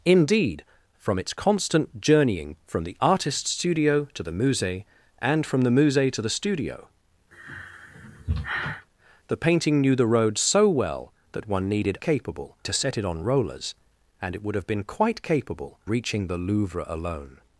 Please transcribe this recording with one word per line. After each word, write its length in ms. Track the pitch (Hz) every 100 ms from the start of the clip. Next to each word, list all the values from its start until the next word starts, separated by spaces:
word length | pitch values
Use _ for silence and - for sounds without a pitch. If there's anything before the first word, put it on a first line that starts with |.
Indeed, 580 | - 185 147 220 135 73 _ _ _ _
from 220 | - 95
its 140 | -
constant 680 | - - 208 - 160 135 107
journeying 540 | 147 151 135 90 73 76 _
from 180 | 92
the 120 | 82 -
artist's 480 | 139 185 151 - -
studio 580 | - 175 165 147 147 143
to 100 | -
the 80 | 82
Musée, 520 | 85 135 127 95 92 - _ _ _
and 260 | 123 156 147
from 180 | 135
the 60 | 127
Musée 420 | 127 151 139 135
to 100 | -
the 80 | 110
studio, 580 | - 202 185 82 62 - _ _ _ _ - - - - - - - - - - - - - - - _ _ _ _ -
the 80 | -
painting 460 | 165 170 156 147
knew 140 | 135 131
the 100 | 113
road 320 | 117 110 104
so 320 | - 196 208
well 420 | 147 90 67 62 _ _
that 160 | - 110
one 180 | 95 95
needed 300 | 104 98 92
capable 580 | - 143 - 78 69 _
to 120 | -
set 240 | - 135 120
it 80 | 101
on 180 | 82
rollers 500 | 92 139 90 - - - _ _ _ _
and 140 | 95 90
it 80 |
would 120 | 104 101
have 120 | 95
been 160 | 107
quite 380 | 98 - 220 226
capable 580 | - 156 - 80 69 - -
reaching 380 | 120 113 110 90
the 100 | 87
Louvre 460 | 90 107 98 85 78
alone. 520 | 82 85 80 69 64 _